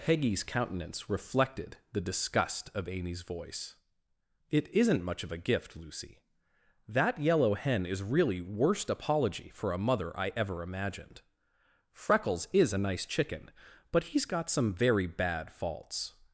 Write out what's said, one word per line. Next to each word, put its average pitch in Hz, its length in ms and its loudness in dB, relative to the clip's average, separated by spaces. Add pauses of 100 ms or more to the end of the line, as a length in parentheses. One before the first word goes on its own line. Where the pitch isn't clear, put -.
Peggy's 143 400 2
countenance 92 680 -4
reflected - 640 -2 (160)
the 104 80 0
disgust - 720 -2
of 95 140 -4
Amy's 87 340 -6
voice. 85 540 -10 (760)
"It 156 200 2
isn't 190 340 4
much 87 200 -4
of 78 80 -8
a 85 60 -6
gift, 95 380 0
Lucy. - 480 -14 (640)
That 139 320 0
yellow 147 340 4
hen 98 320 0
is 92 160 -2
really 107 400 2
worst 107 480 0
apology 123 600 0
for - 220 -2
a 87 60 0
mother 98 420 0
I 95 160 -2
ever 95 280 -2
imagined. 95 560 -6 (720)
Freckles 110 640 0
is 170 180 6
a 98 60 0
nice 98 280 0
chicken, - 460 -4 (400)
but 170 240 0
he's 277 80 2
got 165 260 -4
some 113 240 2
very 104 320 4
bad 82 460 -4
faults. - 640 -8 (200)